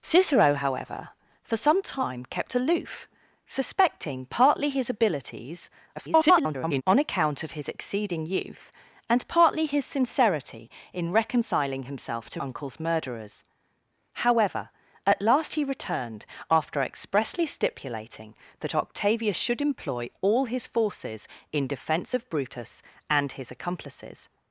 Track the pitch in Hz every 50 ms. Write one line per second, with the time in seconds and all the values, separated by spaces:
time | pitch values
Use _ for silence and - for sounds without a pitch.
0 | - - - 349 381 - 294 226 160 143 147 139 139 139 131 - - - - -
1 | - - - _ _ _ _ _ _ - 226 220 - 285 320 392 381 - - 277
2 | - 127 127 123 127 _ - - - - - 247 254 269 349 285 - - - -
3 | - _ _ _ _ _ _ _ _ - - - 262 - - - 381 - - _
4 | - 170 131 127 127 _ - - 247 285 - - 277 294 262 269 240 - 233 _
5 | 226 208 165 139 - - - - 117 131 175 - - - _ - - _ _ -
6 | - 147 175 - - 294 370 339 277 156 147 135 123 165 147 135 - 190 196 254
7 | 311 - - 190 160 151 143 - - 147 - 151 143 - - - - - - 208
8 | 214 196 180 160 156 160 190 170 - - 131 - - - _ - - - _ -
9 | _ - 233 254 - - - 339 339 311 - 311 330 294 285 294 - - - 277
10 | 254 - - - 247 208 175 143 - - - 113 117 - - - - - - 180
11 | 170 170 180 214 220 - - 240 226 - 185 156 143 139 135 135 - 135 143 127
12 | - - 120 117 - - - - 139 135 127 - 147 135 - - 160 165 165 160
13 | - 135 120 113 110 101 - - - _ _ _ _ _ _ _ _ _ _ _
14 | _ _ _ - - 240 240 233 214 180 - 107 101 - _ _ _ _ _ _
15 | _ 202 - - 202 214 247 311 311 - - 311 294 262 269 - - - 175 139
16 | 127 117 110 107 - - - - - _ 160 160 - - - 147 135 - - -
17 | - _ - 202 220 - - - 339 277 - - - - - - - 131 120 110
18 | 110 - - - 113 107 - _ - - _ _ - 147 - 156 - _ _ -
19 | - 202 233 214 226 214 190 - - - 240 226 285 294 277 - - - 127 120
20 | 120 120 _ _ - 196 214 254 269 220 233 254 - - _ 233 226 208 - -
21 | - 120 110 107 - - - - _ _ - 147 139 127 139 - - - 156 170
22 | - - - 247 _ _ - 151 131 - - 123 117 - - - _ - - -
23 | _ _ 151 147 143 139 - - 127 - 123 _ - 175 180 - - 139 - -
24 | - - - - - - _ _ _ _